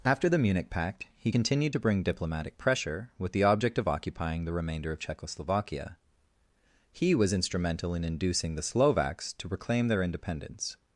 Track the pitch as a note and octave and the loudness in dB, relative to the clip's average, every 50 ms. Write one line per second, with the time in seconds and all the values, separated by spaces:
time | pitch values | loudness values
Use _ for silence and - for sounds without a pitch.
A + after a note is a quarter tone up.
0 | _ B2+ C#3 - - F3 F3 E3 B2 G2+ F#2+ F2+ - - - F2 E2 F2 - _ | _ 2 2 4 4 4 4 6 4 4 4 2 0 -2 -2 -2 -2 -2 -4 _
1 | - _ _ _ - A#2 G#2+ A#2+ A#2 - C#3+ C#3+ D3+ D3+ C3+ C3 - A2+ G#2 G2 | -16 _ _ _ -2 2 2 2 2 2 2 2 0 0 -2 0 2 2 2 2
2 | E2 F2 E2 - F2 D#2+ D#2+ D#2 D#2+ E2 _ - - C3 B2+ - - D#2 D2+ F2+ | 2 0 -2 -2 -4 -4 -4 -4 -6 -8 _ -2 0 0 0 2 -2 -4 -6 -6
3 | A2+ - _ - F#2 F2+ - G2+ G2 G2+ G#2+ G#2+ A#2+ A#2+ - - G#2+ F#2 D2 D2+ | -8 -12 _ -6 -6 -2 2 4 6 6 6 4 2 0 0 0 0 0 0 0
4 | - F2 - - E2+ E2 D#2+ E2 E2+ E2 E2+ F2 E2 E2 D#2+ D#2 D#2 - F#2+ - | -4 -8 -6 -4 -4 -2 -2 -2 -4 -2 -2 -2 -2 -2 -4 -4 -4 -6 -6 -6
5 | - - - - - - - - D2 D#2 F#2+ G#2 G#2 - D#2+ C#2 - - - _ | -6 -10 -8 -8 -10 -12 -10 -8 -4 -2 -2 -2 -2 -4 -8 -8 -8 -10 -14 _
6 | _ _ _ _ _ _ _ _ _ _ _ _ _ _ _ _ _ _ _ - | _ _ _ _ _ _ _ _ _ _ _ _ _ _ _ _ _ _ _ 0
7 | E3 F3+ F3 B2 G#2 F#2 G2+ F#2 F2+ - - F2+ F2 E2+ E2 E2+ - F2 F2 E2+ | 2 4 6 6 4 4 4 0 0 0 -2 0 0 0 -2 -2 -2 -2 -2 -2
8 | E2+ D#2+ E2 D2 F#2 F2+ F2 - - E2 D#2 D2+ - - - A2+ C3+ D3 A#2+ E2 | -2 -2 -2 0 0 0 0 0 -2 -4 -4 -4 -6 -2 0 2 4 4 4 2
9 | C#2+ C#2 D#2+ - - - - - - E2 F#2+ - - - A#2+ A#2+ A#2+ A#2 A2+ F#2+ | 0 -2 -4 -6 -10 -12 -12 -12 -8 -8 -8 -6 -4 -2 0 0 2 2 2 2
10 | F#2 F2 D#2+ D#2 - - E2 D2 - - - - - - - _ _ _ _ | 2 0 -2 -4 -6 -6 -6 -6 -8 -12 -10 -10 -10 -10 -10 _ _ _ _